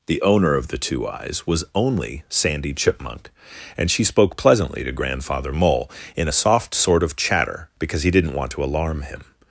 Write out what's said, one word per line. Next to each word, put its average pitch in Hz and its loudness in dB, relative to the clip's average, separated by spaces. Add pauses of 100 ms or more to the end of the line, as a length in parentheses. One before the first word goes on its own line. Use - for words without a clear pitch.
The 80 0
owner 95 4
of 62 -2
the 64 -4
two 60 -4
eyes - -10
was 82 0 (120)
only 85 -2
Sandy 71 -2
Chipmunk. - -4 (480)
And 87 0
she - 0
spoke - 4
pleasantly 104 2
to 64 -4
Grandfather 67 -4
Mole, 76 2 (260)
in 80 -2
a 76 -2
soft - 2
sort 87 4
of 80 -4
chatter, - -2 (100)
because 80 -4
he 90 4
didn't 85 2
want 67 -4
to 71 -4
alarm 76 -2
him. - -12 (260)